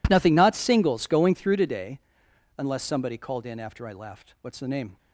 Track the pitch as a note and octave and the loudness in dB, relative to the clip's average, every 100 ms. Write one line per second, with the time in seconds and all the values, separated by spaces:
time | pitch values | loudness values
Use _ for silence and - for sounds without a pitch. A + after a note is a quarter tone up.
0 | - F#3+ E3+ D#3 G3+ - - A#3 E3 A#2 | 4 4 6 6 4 4 2 4 4 -2
1 | - D#3 F3+ F3+ G3 G3 E3 G#2+ F#2 C#3 | 0 2 4 2 0 0 -2 -4 -10 -14
2 | _ _ _ _ _ - C#3 C3+ - C#3+ | _ _ _ _ _ -8 -6 -6 -4 -4
3 | B2+ A#2 - B2+ A#2 A2+ A2 - A#2 G2 | -4 -10 -8 -10 -10 -12 -12 -12 -14 -14
4 | G#2+ F#2+ _ _ B2 - B2+ C#3 A2 F#2 | -16 -18 _ _ -16 -10 -6 -6 -8 -14
5 | _ | _